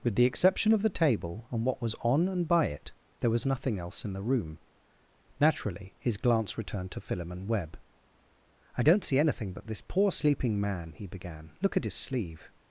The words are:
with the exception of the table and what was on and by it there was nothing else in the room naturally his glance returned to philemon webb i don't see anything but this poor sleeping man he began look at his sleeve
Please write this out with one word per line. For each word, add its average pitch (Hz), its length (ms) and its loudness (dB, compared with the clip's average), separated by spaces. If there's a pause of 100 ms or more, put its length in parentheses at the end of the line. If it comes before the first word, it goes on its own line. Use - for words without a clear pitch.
with 110 120 0
the 120 100 6
exception 190 480 4
of 208 80 2
the 214 80 0
table 104 600 0
and 113 140 -2
what 127 160 0
was 113 200 -2
on 147 260 2
and 180 200 -2
by 160 200 2
it 73 240 -6 (280)
there 120 100 2
was 113 160 2
nothing 131 320 0
else 87 260 -4
in 101 100 -4
the 95 100 -4
room 101 360 -2 (800)
naturally 98 580 0
his 113 200 -2
glance 113 400 2
returned 95 340 -6
to 104 100 -6
philemon 90 460 -6
webb 98 300 -2 (1000)
i 113 60 0
don't 165 200 4
see 131 160 2
anything 117 340 0
but - 140 -10
this 110 140 -4
poor 202 300 0
sleeping 127 480 0
man 92 340 -4
he 101 140 -12
began 80 540 -10
look 196 160 0
at 151 60 0
his 113 100 -2
sleeve 90 580 -4 (180)